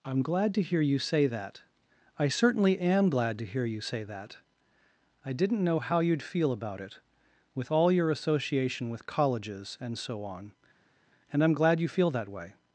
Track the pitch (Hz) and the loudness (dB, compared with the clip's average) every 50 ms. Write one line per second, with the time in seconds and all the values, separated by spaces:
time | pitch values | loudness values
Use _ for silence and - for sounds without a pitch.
0 | _ 139 135 135 131 156 170 185 208 214 196 214 175 - 180 160 151 143 139 135 | _ -2 -2 0 0 0 0 0 0 2 0 0 0 0 2 2 2 2 2 0
1 | - - 165 151 143 131 117 110 98 98 - - _ _ _ _ _ _ _ _ | 0 0 2 2 2 2 0 -4 -8 -10 -12 -16 _ _ _ _ _ _ _ _
2 | _ _ _ - 147 143 - - 233 240 - 214 202 190 185 - 180 175 185 196 | _ _ _ -2 -2 0 2 4 2 2 4 4 4 4 4 4 2 2 4 4
3 | 202 185 139 123 117 113 110 110 117 95 101 131 123 117 110 107 - - - 113 | 4 4 2 2 0 0 -2 -4 -8 -4 -2 -2 -2 -2 -4 -6 -6 -6 -6 -6
4 | 107 101 104 95 101 - - - _ _ _ _ _ _ _ _ _ _ _ _ | -6 -8 -10 -12 -12 -14 -18 -20 _ _ _ _ _ _ _ _ _ _ _ _
5 | _ _ _ _ _ 135 131 131 180 196 233 208 185 170 165 156 - - 170 170 | _ _ _ _ _ -8 -2 0 0 0 2 0 2 2 2 0 0 0 0 2
6 | 170 170 165 151 - - - 175 160 139 123 107 113 107 98 95 95 95 - - | 2 2 0 0 -2 -6 -2 0 0 0 0 -2 -6 -8 -8 -10 -12 -14 -14 -20
7 | _ _ _ _ _ _ _ _ _ _ _ 135 123 - 156 156 165 180 185 180 | _ _ _ _ _ _ _ _ _ _ _ -8 -4 0 2 4 4 4 4 4
8 | 170 160 151 - - 160 156 143 - - 147 135 131 127 - - 127 117 117 110 | 2 2 0 -2 0 0 0 0 0 0 0 0 0 0 -2 -4 -6 -6 -6 -8
9 | - - - 156 147 139 123 113 101 107 101 98 98 - - _ 131 120 117 - | -10 -6 -2 0 2 2 0 -2 -4 -8 -10 -10 -12 -14 -12 _ -8 -8 -8 -8
10 | - - 120 104 104 101 92 90 101 104 _ _ _ _ _ _ _ _ _ _ | -8 -8 -8 -8 -8 -8 -10 -10 -12 -16 _ _ _ _ _ _ _ _ _ _
11 | _ _ _ _ _ _ - 147 156 165 156 139 156 160 170 165 170 156 - 185 | _ _ _ _ _ _ 0 2 4 4 4 4 4 4 4 4 0 -2 0 0
12 | 180 170 131 120 104 101 101 92 85 92 - _ _ _ | 0 2 0 -2 -6 -6 -10 -12 -12 -12 -16 _ _ _